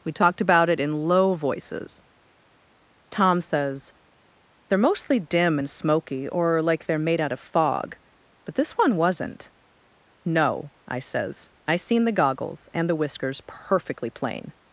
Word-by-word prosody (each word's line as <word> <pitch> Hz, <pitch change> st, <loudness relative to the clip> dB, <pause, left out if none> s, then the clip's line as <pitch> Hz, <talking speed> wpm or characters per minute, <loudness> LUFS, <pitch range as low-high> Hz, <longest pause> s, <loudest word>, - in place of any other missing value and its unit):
We 160 Hz, -, -4 dB
talked 175 Hz, +5 st, +3 dB
about 170 Hz, -5 st, +6 dB
it 170 Hz, -3 st, +2 dB
in 150 Hz, +2 st, -1 dB
low 185 Hz, +3 st, +4 dB
voices. 145 Hz, -6 st, -6 dB, 1.1 s
Tom 185 Hz, -3 st, +3 dB
says: 140 Hz, -5 st, -3 dB, 0.8 s
"They're 195 Hz, -, +4 dB
mostly 280 Hz, -, +2 dB
dim 170 Hz, -3 st, +2 dB
and 140 Hz, 0 st, -3 dB
smoky, 150 Hz, -3 st, -1 dB
or 165 Hz, -2 st, +2 dB
like 165 Hz, -1 st, +1 dB
they're 160 Hz, -2 st, 0 dB
made 165 Hz, +1 st, +1 dB
out 145 Hz, -4 st, -1 dB
of 125 Hz, -, -6 dB
fog, 160 Hz, -2 st, 0 dB, 0.5 s
but -, -, -11 dB
this 280 Hz, +8 st, -1 dB
one 275 Hz, -, +4 dB
wasn't." 175 Hz, +2 st, -1 dB, 0.7 s
"No," 155 Hz, -3 st, +1 dB, 0.2 s
I 125 Hz, -, -5 dB
says; 130 Hz, -, -6 dB, 0.2 s
"I 160 Hz, +2 st, +3 dB
seen 230 Hz, +5 st, +1 dB
the 230 Hz, -, +2 dB
goggles 135 Hz, -9 st, -1 dB
and 165 Hz, 0 st, -1 dB
the 170 Hz, -, +2 dB
whiskers 140 Hz, -3 st, -4 dB
perfectly -, -, -3 dB
plain." -, -, -7 dB
165 Hz, 150 wpm, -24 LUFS, 150-180 Hz, 1.1 s, about